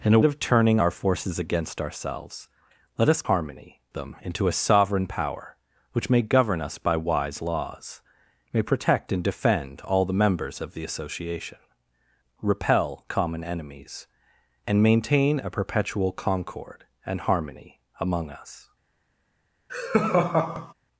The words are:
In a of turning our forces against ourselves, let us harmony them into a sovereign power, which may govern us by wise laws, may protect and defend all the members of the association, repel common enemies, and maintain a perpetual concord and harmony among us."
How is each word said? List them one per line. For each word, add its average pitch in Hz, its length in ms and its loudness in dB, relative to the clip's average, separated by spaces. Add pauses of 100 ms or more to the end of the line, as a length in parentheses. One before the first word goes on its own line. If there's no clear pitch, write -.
In 110 120 6
a 113 100 8
of 143 140 2
turning 113 400 4
our 87 120 4
forces 90 480 -2
against 82 420 -4
ourselves, - 680 -8 (500)
let 117 100 4
us 160 140 0
harmony 80 600 -2 (100)
them 69 300 -8
into 92 240 -2
a 85 60 4
sovereign 98 560 2
power, - 480 -6 (360)
which - 160 -2
may 123 140 4
govern 110 380 2
us 73 180 -6
by 82 180 0
wise 78 460 -2
laws, - 580 -6 (520)
may 120 100 2
protect - 480 0
and 90 140 0
defend 82 560 0
all 95 240 2
the 92 80 -2
members 95 480 0
of 80 140 -8
the 80 100 -6
association, 82 760 -8 (800)
repel 98 680 0
common 82 340 -2
enemies, 76 640 -10 (580)
and 104 160 2
maintain 139 600 4
a - 100 -6
perpetual 101 600 -2
concord - 720 -4 (200)
and 95 180 -6
harmony 80 600 -2 (180)
among 90 300 -2
us." - 400 -18 (2250)